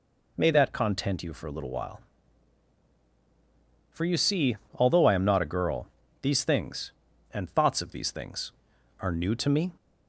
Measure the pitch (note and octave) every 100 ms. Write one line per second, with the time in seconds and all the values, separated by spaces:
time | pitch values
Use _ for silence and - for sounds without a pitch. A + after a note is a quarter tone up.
0 | _ _ _ - E3 D3+ C3 - A2 F#2+
1 | G2+ F#2 E2+ D2 D#2 D2 C#2 B1+ G1+ -
2 | - _ _ _ _ _ _ _ _ _
3 | _ _ _ _ _ _ _ _ _ -
4 | F3 E3+ - G3+ C#3 G#2 _ - B2+ E3+
5 | C#3 F#2+ G2 G2 D#2 F2+ F2 C2 - _
6 | _ _ C3+ C#3 - C3+ C2+ - - _
7 | _ _ _ G#2 F2+ - D3+ - E2+ -
8 | - - G1+ - - _ _ _ _ _
9 | F#2+ E2+ F2+ A#2 C#3+ C#3+ F3+ - _ _